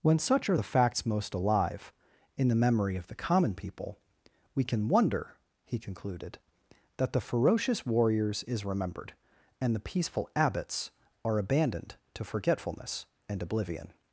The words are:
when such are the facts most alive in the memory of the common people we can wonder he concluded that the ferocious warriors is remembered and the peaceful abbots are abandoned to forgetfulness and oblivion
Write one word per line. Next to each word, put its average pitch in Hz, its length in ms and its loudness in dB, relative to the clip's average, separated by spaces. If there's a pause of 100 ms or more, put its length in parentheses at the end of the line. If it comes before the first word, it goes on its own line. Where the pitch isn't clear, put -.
when 160 160 6
such 269 320 2
are 185 80 4
the - 80 2
facts - 420 2
most 107 280 -2
alive 98 600 0 (440)
in 135 100 2
the 117 80 4
memory 113 400 2
of 90 120 -6
the - 80 -12
common 170 380 2
people 92 440 -10 (580)
we 135 80 0
can 110 240 0
wonder 151 500 2 (280)
he - 120 -6
concluded 92 600 -8 (580)
that 131 160 -2
the 123 80 2
ferocious 190 640 2
warriors 110 600 2
is 110 200 -4
remembered 95 480 -4 (480)
and 120 140 0
the 104 60 -2
peaceful - 540 -4
abbots 131 560 0 (340)
are 110 120 2
abandoned 107 580 0 (180)
to - 100 -10
forgetfulness - 840 -4 (220)
and 98 140 -4
oblivion 92 500 -4 (200)